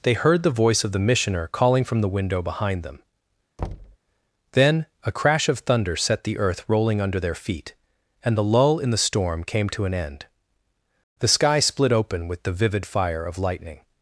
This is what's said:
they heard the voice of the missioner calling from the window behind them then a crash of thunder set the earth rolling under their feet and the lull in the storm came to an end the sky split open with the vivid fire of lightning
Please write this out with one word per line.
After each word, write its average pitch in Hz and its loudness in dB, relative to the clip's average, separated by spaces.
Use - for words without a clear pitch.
they 123 2
heard 165 2
the 175 2
voice 113 2
of 104 -4
the 101 0
missioner 98 0
calling 127 2
from 117 -2
the 101 0
window 95 -2
behind 87 -4
them 69 -16
then 151 4
a 113 -2
crash - 0
of 135 -2
thunder 104 0
set - -2
the 110 -4
earth 95 -2
rolling 110 2
under 98 -2
their 87 -4
feet - -8
and 113 0
the 107 0
lull 127 4
in 123 -2
the 110 0
storm 87 -2
came 104 -2
to 104 -4
an 92 -2
end 76 -6
the 123 0
sky 151 4
split 135 2
open 95 0
with 87 -8
the 95 -4
vivid 98 0
fire 85 -2
of 87 -8
lightning 90 -6